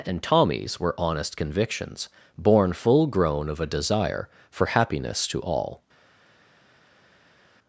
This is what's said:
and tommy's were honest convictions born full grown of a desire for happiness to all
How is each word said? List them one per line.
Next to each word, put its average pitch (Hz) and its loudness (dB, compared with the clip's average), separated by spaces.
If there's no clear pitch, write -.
and 90 -4
tommy's 87 2
were 85 -2
honest 80 -4
convictions - -4
born 98 6
full 139 4
grown 78 0
of 76 -6
a 80 -2
desire 73 -2
for - 0
happiness - -2
to - -6
all 71 -6